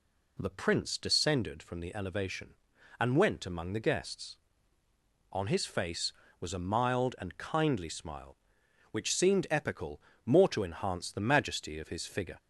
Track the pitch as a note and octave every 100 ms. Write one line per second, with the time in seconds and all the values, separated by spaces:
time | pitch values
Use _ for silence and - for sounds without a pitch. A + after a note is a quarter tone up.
0 | _ _ _ - F#2+ - - E3+ D2 -
1 | - - D3+ D3 E2 D2 - F2 E2+ G#2+
2 | F#2+ G2+ F#2+ - - _ _ _ - -
3 | A#2+ C3+ G3+ F#2 F#2+ F2 F2 G#2+ D3+ A2
4 | - - - - _ _ _ _ _ _
5 | _ _ _ F#2+ G2 F#3 - - F2+ E2+
6 | - - - _ F2 F#2 F2 A2 B2 B2+
7 | B2+ - F#2 - - D#3+ D#3 A#2 D#2+ -
8 | D#2+ C#2 C2+ - _ _ _ _ _ A2
9 | - - F3+ G3 - D3+ A2+ F#2 D2+ D2+
10 | _ _ - D#3 F#3+ - F#2 E2 G2+ F2+
11 | - - G#2+ C#3+ G#2+ - - D#2 D2+ F2
12 | - - E2+ -